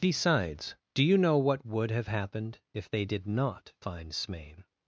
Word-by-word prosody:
Besides, 155 - +2 0.2
do 135 - +6
you 180 +7 +7
know 170 -6 +5
what 140 0 +2
would 110 -1 -2
have 115 -1 -1
happened 110 +2 -5
if 105 - -8
they 105 -2 -1
did 100 0 -4
not 120 +2 -2
find 80 -2 -9
Smain? 85 -2 -7
110 Hz, 170 wpm, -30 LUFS, 95-140 Hz, 0.2 s, you